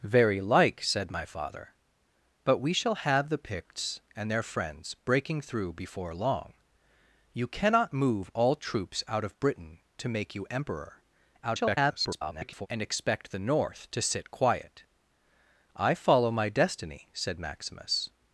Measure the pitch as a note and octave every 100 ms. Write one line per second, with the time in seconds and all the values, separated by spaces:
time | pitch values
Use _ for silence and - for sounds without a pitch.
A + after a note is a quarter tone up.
0 | G#2 A#2+ A2 G2 G2 D3 C#3+ - - G#2
1 | F#2 E2+ D#2 - D2 - - _ _ _
2 | _ _ _ _ - A2+ C3+ F3+ A#3+ G#3
3 | D3 C#3 C#3+ D3+ - F#2 _ - - -
4 | _ - G#2+ A2+ - - E2 D2+ D#2 -
5 | - C3 - D#3 - A#2 F#2 E2 F2+ -
6 | F2 E2+ A#2+ A2 - _ _ _ _ _
7 | _ _ _ A#2+ A#2+ - G#3 A#3 A3+ C3+
8 | C3+ G#2+ F#2 - B2 D3+ - A#2 F2 -
9 | - A2 G#2 _ C#3 - D#2+ D#2+ _ -
10 | B2+ A2 G#2 G2+ F#2 B2 D3 D#2 - -
11 | _ _ _ _ A#2 A2+ A3+ G3 C#3+ -
12 | - F2 E2+ - - - G2+ A2 G#2 -
13 | - G#2+ - G2 G2+ D3+ F#2+ - - -
14 | - G2+ - - B2+ F#2+ - - _ _
15 | _ _ _ _ _ _ _ - G#2+ E3+
16 | - C3 A#2 A2+ G#2+ G#2+ D#3+ - E2 D2+
17 | - - - E2+ D#2+ - - - - -
18 | - _ _